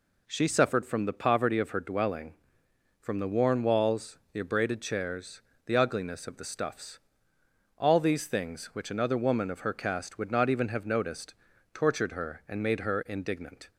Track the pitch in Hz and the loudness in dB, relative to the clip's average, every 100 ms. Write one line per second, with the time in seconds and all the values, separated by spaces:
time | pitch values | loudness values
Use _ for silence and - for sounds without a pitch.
0 | _ _ _ - 156 - 135 127 - 113 | _ _ _ -2 2 6 6 4 0 -2
1 | 104 - 127 117 120 113 104 98 87 98 | -2 0 2 4 4 2 0 -4 -4 -2
2 | 107 82 80 - _ _ _ _ _ _ | 0 -2 -10 -16 _ _ _ _ _ _
3 | - 101 98 107 127 127 117 110 110 113 | -6 -4 0 2 4 4 4 4 4 0
4 | - - _ 107 90 107 113 117 - 104 | -4 -20 _ -8 0 2 2 -2 -2 -4
5 | 90 90 90 - _ _ - 120 127 113 | -2 -6 -10 -20 _ _ 0 2 2 0
6 | 90 87 - - - - 85 - - - | -4 -8 -12 -12 -12 -6 -6 -6 -18 -20
7 | _ _ _ _ _ _ _ _ 143 165 | _ _ _ _ _ _ _ _ 4 6
8 | 160 151 - 107 85 80 - 107 - 104 | 4 0 0 -2 -2 -8 -10 -10 -6 -2
9 | 120 127 123 120 95 90 110 - 107 90 | 0 2 2 2 0 -2 -4 -2 -2 -2
10 | - - 101 120 123 123 117 113 101 113 | -6 -8 -2 2 2 2 0 -2 0 0
11 | 87 80 - _ _ _ _ - 151 - | 0 -6 -14 _ _ _ _ 0 0 0
12 | 101 85 80 78 - 104 110 107 101 101 | -4 -4 -8 -10 -10 -4 0 0 0 -2
13 | - 98 95 92 85 - - | -2 -6 -4 -6 -8 -16 -20